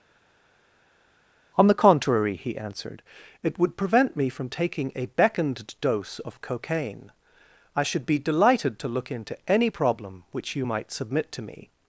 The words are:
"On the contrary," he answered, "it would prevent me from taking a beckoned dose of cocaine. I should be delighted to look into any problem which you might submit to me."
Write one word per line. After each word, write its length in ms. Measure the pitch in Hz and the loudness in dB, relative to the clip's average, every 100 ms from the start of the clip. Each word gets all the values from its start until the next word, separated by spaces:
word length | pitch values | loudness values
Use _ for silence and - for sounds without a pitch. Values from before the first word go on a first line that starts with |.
| _ _ _ _ _ _ _ _ _ _ _ _ _ _ _ - | _ _ _ _ _ _ _ _ _ _ _ _ _ _ _ 4
"On 120 | 202 | 6
the 80 | 208 | 8
contrary," 600 | 208 156 - 117 107 95 | 6 6 4 2 2 -2
he 220 | 123 113 | -6 -6
answered, 460 | 107 - - 107 _ - - _ | -8 -10 -12 -14 _ -20 -20 _
"it 160 | - - | -6 0
would 160 | 175 - | -2 0
prevent 400 | 196 226 269 156 | 2 4 4 0
me 120 | 131 | -2
from 220 | - 127 | -2 -8
taking 420 | - 170 - 135 - | -4 -4 -2 -6 -6
a 160 | 127 | -4
beckoned 640 | - 220 - 151 123 107 - | 2 2 2 -4 -4 -10 -4
dose 360 | 139 107 95 - | -2 -2 -4 -12
of 220 | - - | -12 -14
cocaine. 720 | - 123 - 160 123 110 104 _ _ _ _ _ _ - | -8 -8 -4 -4 -4 -10 -18 _ _ _ _ _ _ -2
I 80 | |
should 220 | 147 160 123 | -2 -2 0
be 140 | 147 | 0
delighted 600 | - 156 220 262 135 107 | 0 4 4 4 0 -4
to 80 | 127 | -4
look 240 | 123 - | -4 -6
into 260 | 123 107 - - | -10 -8 -10 0
any 220 | 208 233 | 2 2
problem 540 | - 135 110 101 92 - | 2 0 0 -6 -14 -10
which 240 | 139 - | -8 -6
you 100 | 143 | -4
might 280 | 123 110 - | -2 -4 -6
submit 400 | - 113 139 - | -8 -2 -2 -4
to 100 | - | -10
me." 280 | 110 - - _ | -12 -14 -20 _